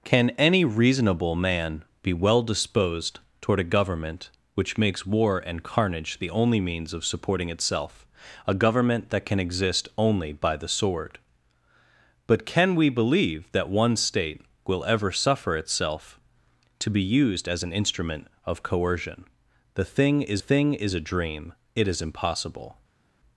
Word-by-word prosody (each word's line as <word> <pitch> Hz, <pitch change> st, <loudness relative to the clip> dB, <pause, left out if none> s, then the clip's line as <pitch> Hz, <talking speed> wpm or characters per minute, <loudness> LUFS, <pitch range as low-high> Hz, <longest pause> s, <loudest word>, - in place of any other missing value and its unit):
Can 120 Hz, -1 st, +4 dB
any 170 Hz, +4 st, +6 dB
reasonable 110 Hz, -, +3 dB
man 85 Hz, -3 st, -1 dB, 0.2 s
be 95 Hz, -, -1 dB
well 105 Hz, +7 st, +4 dB
disposed 90 Hz, -6 st, -1 dB, 0.2 s
toward 105 Hz, -2 st, +1 dB
a 85 Hz, -3 st, -3 dB
government 90 Hz, -6 st, -1 dB, 0.3 s
which -, -, -2 dB
makes 100 Hz, -4 st, +1 dB
war 105 Hz, -1 st, +2 dB
and 85 Hz, -1 st, -9 dB
carnage 85 Hz, -9 st, -2 dB
the 90 Hz, -, -5 dB
only 115 Hz, +3 st, +2 dB
means 85 Hz, -4 st, -5 dB
of 85 Hz, -1 st, -6 dB
supporting 90 Hz, -3 st, -2 dB
itself 85 Hz, -, -3 dB, 0.4 s
a -, -, +1 dB
government 120 Hz, +2 st, +2 dB
that 100 Hz, -2 st, -2 dB
can 100 Hz, -, -1 dB
exist 90 Hz, 0 st, 0 dB
only 105 Hz, -8 st, +1 dB
by 75 Hz, -, -1 dB
the -, -, -11 dB
sword? -, -, -2 dB, 1.1 s
But -, -, +3 dB
can 180 Hz, +2 st, +4 dB
we 160 Hz, -3 st, +5 dB
believe 110 Hz, -, +1 dB
that -, -, -1 dB
one 115 Hz, +4 st, +3 dB
State 95 Hz, -8 st, 0 dB, 0.2 s
will 95 Hz, -1 st, -2 dB
ever 105 Hz, -4 st, +1 dB
suffer 135 Hz, +3 st, +1 dB
itself 80 Hz, 0 st, -3 dB, 0.6 s
to -, -, -2 dB
be 105 Hz, -1 st, +1 dB
used 95 Hz, -4 st, +2 dB
as 85 Hz, 0 st, -2 dB
an 85 Hz, -, -7 dB
instrument 90 Hz, -6 st, -2 dB, 0.2 s
of -, -, -6 dB
coercion? 90 Hz, -2 st, -3 dB, 0.5 s
The -, -, -1 dB
thing 140 Hz, +1 st, +3 dB
is 100 Hz, -6 st, -3 dB
thing 140 Hz, +8 st, +2 dB
is 105 Hz, -6 st, -3 dB
a 90 Hz, -, -1 dB
dream 80 Hz, 0 st, -5 dB, 0.2 s
it 110 Hz, -3 st, +1 dB
is 85 Hz, -2 st, -2 dB
impossible." 80 Hz, -2 st, -5 dB
95 Hz, 150 wpm, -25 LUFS, 85-115 Hz, 1.1 s, any